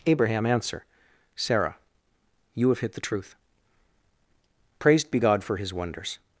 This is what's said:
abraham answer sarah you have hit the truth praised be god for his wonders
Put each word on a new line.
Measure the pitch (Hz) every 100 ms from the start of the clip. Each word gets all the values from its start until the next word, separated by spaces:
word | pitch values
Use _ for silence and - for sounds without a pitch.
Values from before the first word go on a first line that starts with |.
abraham | - 151 110 110
answer | 117 120 - - _ _ _ _ _
sarah | - - 113 80 - _ _ _ _ _ _ _
you | - 127
have | 123
hit | 113
the | -
truth | - 104 - _ _ _ _ _ _ _ _ _ _ _ _ _ _ _
praised | 147 156 -
be | 127
god | 113 104
for | - 95
his | 95
wonders | 90 87 78 - - _ _